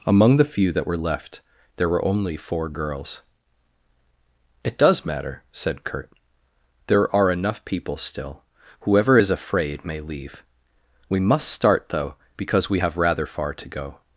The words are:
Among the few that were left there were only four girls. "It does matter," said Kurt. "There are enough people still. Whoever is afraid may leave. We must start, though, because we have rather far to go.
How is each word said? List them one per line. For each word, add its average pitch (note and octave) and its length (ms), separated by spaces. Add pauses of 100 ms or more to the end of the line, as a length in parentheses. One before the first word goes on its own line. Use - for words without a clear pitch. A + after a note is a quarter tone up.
Among G#2+ 320
the D3 80
few G2 260
that D#2 160
were E2+ 100
left D#2+ 440 (360)
there F2 120
were E2+ 140
only F#2+ 340
four D#2+ 320
girls. D2+ 520 (1400)
"It B2 140
does E3+ 280
matter," C#2 460
said - 320
Kurt. - 260 (800)
"There G#2 280
are G2 160
enough F#2 340
people D#2 320
still. - 460 (380)
Whoever G#2+ 360
is G2+ 140
afraid D#2+ 540
may D#2 160
leave. D2 420 (680)
We F#2+ 120
must A#2+ 280
start, - 420
though, C#2+ 260 (200)
because G2+ 340
we F#2+ 100
have E2+ 180
rather E2 300
far D2 280
to - 140
go. C#2+ 320 (160)